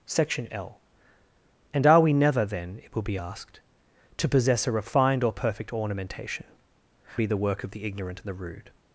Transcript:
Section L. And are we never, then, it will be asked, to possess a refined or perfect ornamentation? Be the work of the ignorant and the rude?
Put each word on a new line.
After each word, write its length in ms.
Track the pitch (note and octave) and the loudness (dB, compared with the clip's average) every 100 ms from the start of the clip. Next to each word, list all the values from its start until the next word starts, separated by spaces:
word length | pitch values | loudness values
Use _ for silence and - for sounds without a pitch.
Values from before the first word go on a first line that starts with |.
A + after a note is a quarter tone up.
Section 460 | - - D3+ - A2+ | -2 0 0 -2 -6
L. 300 | G#2 F#2 - _ _ _ _ _ _ _ _ _ | -8 -10 -16 _ _ _ _ _ _ _ _ _
And 120 | D3 | 4
are 160 | C#3+ E3 | 8 8
we 100 | D#3+ | 8
never, 320 | C#3+ C#3+ B2+ | 6 4 4
then, 340 | G#2 F#2+ F2 G#2 | 0 -2 -6 -12
it 120 | - | -6
will 60 | A2+ | -4
be 160 | G#2 F#2+ | -2 -4
asked, 460 | F2 - - - _ _ _ _ _ - | -6 -12 -16 -20 _ _ _ _ _ -4
to 100 | C3+ | 2
possess 380 | C3+ B2 A#2+ - | 2 2 0 0
a 60 | |
refined 520 | A2 - D3 C3 C3 | -2 0 2 2 2
or 80 | A#2+ | 0
perfect 400 | A2 A#2 - A2 | 0 -4 -4 -8
ornamentation? 760 | A2+ G#2+ G2 F#2+ - G#2+ - - _ _ _ _ _ - - | -6 -4 -4 -6 -10 -10 -12 -14 _ _ _ _ _ -10 -4
Be 100 | G#2+ | -2
the 100 | G2+ | 0
work 280 | G2+ F#2+ | 0 -2
of 60 | G2 | -6
the 140 | G#2+ | -8
ignorant 360 | G#2+ G2+ F#2 F2+ | -8 -6 -8 -8
and 80 | G#2 | -10
the 60 | |
rude? 380 | F#2 F2 F2 - _ _ | -10 -10 -12 -18 _ _